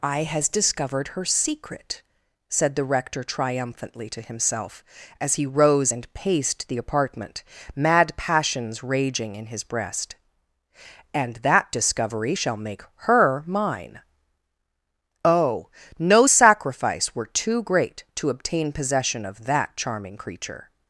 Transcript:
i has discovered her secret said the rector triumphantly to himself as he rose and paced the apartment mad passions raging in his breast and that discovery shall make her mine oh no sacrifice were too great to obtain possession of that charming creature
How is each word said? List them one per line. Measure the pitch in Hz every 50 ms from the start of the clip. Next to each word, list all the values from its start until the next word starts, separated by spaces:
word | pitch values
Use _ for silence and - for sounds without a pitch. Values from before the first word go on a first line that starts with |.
| -
i | 143 143 147 160
has | 156 160 151 147 -
discovered | - - - - - - 147 127 135 135 143 -
her | - 190 185
secret | - - - - 311 302 302 - - - - - _ - - _ _ _ _ _ _ _ _ _ _
said | - - 165 143 139
the | 147 139
rector | 131 139 127 127 - - 135 123
triumphantly | - - - 135 131 123 127 123 120 117 - - - _ 117 113 107
to | - 113
himself | 113 - 117 113 - - 120 113 101 90 - - _ _ - - - - - _
as | 143 143 -
he | - 143
rose | 135 131 147 151 147 147 143 139 131
and | 117 120 - - _
paced | - - 196 185 151 131 - - _ - -
the | 131
apartment | 120 - - - 147 139 127 - - 101 - _ - - _ - - - - -
mad | 139 143 160 165 170 170 147 -
passions | - - - 170 156 147 - - 131 117 110 113 -
raging | - 123 135 135 139 135 131 - 113 107 101
in | 104 113
his | 110 117 101 -
breast | _ - 117 104 90 - - - _ - _ _ _ _ _ _ _ _ _ _ _ _ - - - - - - _ -
and | 147 131 120 117
that | 117 117 - 160 196 - _
discovery | - 123 - - - - 113 104 113 110 110 123
shall | 180 - - 131 113
make | 104 107 107 101 - - - _
her | _ - - 233 247 202 139 131 143 156
mine | 170 185 202 214 190 127 98 80 57 - - _ _ _ _ _ _ _ _ _ _ _ _ _ _ _ _ _ _ _ _ _ _ _ _ -
oh | 170 170 175 160 131 110 90 - _ _ - - - - -
no | 160 180 202 226 254
sacrifice | 277 - - 254 220 208 - - 139 127 - - 110 87 80 - - _
were | 123 110
too | - _ - - 220 226 240
great | 208 - 185 175 131 - _ - - _ _
to | - -
obtain | 143 127 131 _ - 175 165 156 147 143
possession | 156 139 127 139 131 127 - - 120 104
of | 95 101 113 110
that | 123 143 143 107 - _
charming | - - 135 113 107 101 92 101
creature | - - 117 87 - - - - - - _ _ _ _